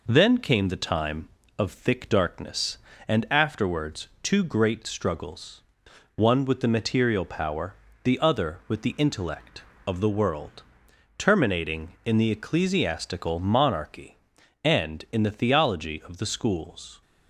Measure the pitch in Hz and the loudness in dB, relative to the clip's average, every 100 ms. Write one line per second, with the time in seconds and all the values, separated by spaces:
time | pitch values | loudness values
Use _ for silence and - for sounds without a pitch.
0 | - 123 214 247 - 113 95 90 - 85 | 6 6 6 4 4 2 2 -2 -2 -2
1 | 76 78 90 _ _ - 98 - - 127 | -2 -6 -10 _ _ -4 -4 -2 -2 -2
2 | - 104 85 - 80 - - - - - | 2 2 2 -2 -10 -6 -6 -8 -20 -18
3 | - 107 113 147 151 - 98 82 78 - | -2 0 2 2 0 0 0 0 -6 -10
4 | - _ - 202 170 110 110 110 - - | -18 _ 0 0 2 2 2 0 -8 -4
5 | 98 82 80 80 - - _ _ - - | -4 -4 -10 -14 -18 -20 _ _ -20 -20
6 | _ - 110 127 135 127 120 113 - 127 | _ 2 4 4 2 2 2 2 0 2
7 | 123 104 85 - 78 76 90 - - _ | 2 0 -2 -4 -4 -4 -6 -10 -20 _
8 | - 165 160 123 82 85 - 107 123 110 | -2 2 2 2 -4 -6 -6 -4 -4 0
9 | 147 - 85 76 - - - - - 90 | 0 0 -6 -6 -12 -20 -20 -10 -6 -2
10 | 107 101 101 76 76 - - _ _ _ | 0 2 0 -2 -10 -18 -20 _ _ _
11 | _ - - 208 117 87 82 80 80 - | _ -2 2 4 2 0 -2 -6 -10 -8
12 | 117 110 113 104 - 165 185 190 95 78 | 0 2 2 -2 -2 -2 0 0 -2 -4
13 | - 90 85 82 95 120 143 85 76 - | -8 -6 -4 -2 2 2 2 0 -6 -14
14 | 71 _ _ _ _ _ 151 143 78 80 | -20 _ _ _ _ _ 0 0 -2 -10
15 | - 113 107 101 120 143 151 87 76 78 | -4 -2 -2 0 2 2 2 -2 -6 -10
16 | - 87 107 - 120 87 80 - - - | -12 -10 -8 -2 -2 -2 -6 -16 -20 -20
17 | _ _ | _ _